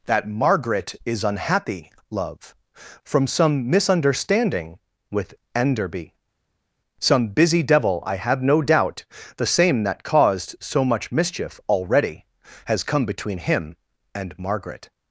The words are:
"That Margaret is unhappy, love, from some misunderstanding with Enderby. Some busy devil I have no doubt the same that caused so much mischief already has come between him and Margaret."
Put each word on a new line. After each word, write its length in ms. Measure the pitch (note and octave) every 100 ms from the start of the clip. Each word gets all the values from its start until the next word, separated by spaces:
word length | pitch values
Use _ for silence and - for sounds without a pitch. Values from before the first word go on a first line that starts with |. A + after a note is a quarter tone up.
"That 220 | - A2 G#2
Margaret 680 | G#2+ C#3+ F#3 A#2 G2+ F#2 -
is 180 | - A2+
unhappy, 680 | G#2 G2+ - F#3+ D#3+ F#2 D2+ _ _
love, 460 | G#2 E2 D2+ - _ _ - - -
from 240 | - C#3+ C3+
some 420 | - D#3+ D3 A#2+
misunderstanding 1080 | F#3 - F3+ C#3 C3 - G3+ A3+ G2 D#2+ E2+ _ _ _
with 240 | G2+ F#2 - _
Enderby. 640 | A#2+ C3+ A#2 F#2 F2+ D#2+ _ _ _ _ _ _ _ _ _
Some 300 | - C3+ A2
busy 320 | G2+ E3 E3+
devil 400 | C#3 D3+ A2 F2+
I 100 | -
have 260 | G2 G#2 C3
no 200 | C3 D#3
doubt 420 | C#3 D#3 F#2 - - - - -
the 100 | A#2
same 340 | - F3+ B2
that 200 | G2+ -
caused 500 | - D#3 A#2+ F#2+ - -
so 240 | - C#3+
much 260 | C3 A#2 -
mischief 500 | B2+ F3 - E2 - -
already 580 | G2 F#2 C3 G2+ D#2 _ _ - - -
has 180 | A2
come 220 | - D3 G#2+
between 320 | G2+ G#2+ F#2
him 380 | A2+ D3 D2+ - _ _ _
and 240 | G2+ F#2+ -
Margaret." 520 | F#2 G2+ - - - _ _